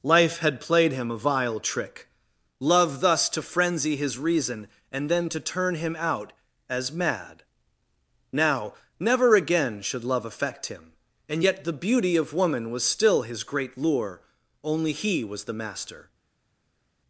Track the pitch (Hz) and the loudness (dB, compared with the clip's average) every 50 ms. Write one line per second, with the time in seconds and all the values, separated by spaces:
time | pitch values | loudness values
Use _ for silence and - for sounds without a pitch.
0 | - 139 165 170 170 160 - - 160 151 135 120 - - 165 170 165 156 131 131 | 4 6 6 6 6 4 2 0 0 0 0 -2 -2 2 4 4 4 4 2 -2
1 | 123 117 117 110 104 147 139 131 127 120 110 107 - - - 127 104 95 - - | -4 -4 -6 0 0 0 2 2 0 0 -2 -2 -4 -4 -4 -4 -6 -6 -10 -20
2 | - _ _ _ _ _ _ _ _ _ _ _ 131 151 175 180 175 160 139 131 | -20 _ _ _ _ _ _ _ _ _ _ _ 2 4 6 6 4 2 0 0
3 | 165 185 165 147 - - - 160 143 - - 175 180 175 175 156 127 156 151 135 | 2 2 4 4 0 -2 -2 -6 -8 -4 0 0 0 2 0 -2 -2 -2 0 0
4 | 147 135 110 123 143 165 170 160 127 123 117 110 104 - _ _ _ _ - 135 | -2 -4 -4 -2 -2 0 2 2 0 -2 -6 -8 -10 -16 _ _ _ _ -6 -4
5 | 147 147 170 175 175 160 - 156 - - - 180 185 185 175 151 165 165 165 160 | -2 0 0 0 0 -2 -4 -6 -6 -6 -4 -2 -2 -2 -2 -2 -4 -4 -4 -2
6 | 165 165 139 107 104 - - _ _ _ _ _ _ - 127 127 127 131 147 170 | -2 -2 -2 -2 -4 -12 -16 _ _ _ _ _ _ -6 -4 -4 -4 -6 -4 -2
7 | 180 156 120 95 87 85 80 - _ _ _ _ _ _ _ _ _ _ _ _ | -2 0 -2 -2 -8 -14 -20 -20 _ _ _ _ _ _ _ _ _ _ _ _
8 | _ _ _ _ _ _ - 143 160 156 143 123 107 104 - - _ _ _ _ | _ _ _ _ _ _ -2 0 2 2 2 0 -4 -8 -12 -16 _ _ _ _
9 | 180 220 254 233 254 240 220 202 160 - 175 170 143 123 107 101 101 - - 127 | 0 0 2 4 6 6 6 6 6 4 2 2 2 0 -4 -6 -8 -6 -6 -4
10 | 117 123 131 123 110 113 - - 143 135 - - - - 104 85 80 82 _ _ | -2 0 -2 -2 -2 -6 -6 -4 -4 -4 -4 -8 -10 -12 -12 -12 -14 -20 _ _
11 | _ _ _ _ _ - 151 165 170 190 180 - 135 165 160 127 170 202 247 254 | _ _ _ _ _ -6 -2 2 2 2 2 0 -6 -6 -6 -4 -2 0 2 2
12 | 185 180 170 160 147 127 147 170 190 170 143 120 113 113 120 123 - - - - | 2 4 2 2 0 0 0 0 0 2 0 -2 -4 -6 -4 -4 -2 -4 -2 2
13 | 214 214 185 147 117 113 120 107 - - 139 143 135 127 - 127 143 165 151 123 | 4 4 4 4 0 -2 -8 -10 -8 -4 -4 -4 -4 -4 -6 -2 0 2 2 2
14 | 110 98 90 87 _ _ _ _ _ _ _ _ - 156 156 160 160 156 147 - | -2 -4 -8 -12 _ _ _ _ _ _ _ _ -4 -2 0 0 0 -2 -2 -2
15 | - 214 190 147 113 98 104 101 - - 110 110 113 107 92 - - - 87 76 | 0 0 0 0 -2 -4 -6 -8 -8 -8 -6 -6 -6 -6 -8 -10 -12 -12 -14 -18
16 | - _ _ _ _ _ _ _ _ _ _ _ _ _ _ _ _ _ _ _ | -20 _ _ _ _ _ _ _ _ _ _ _ _ _ _ _ _ _ _ _
17 | _ | _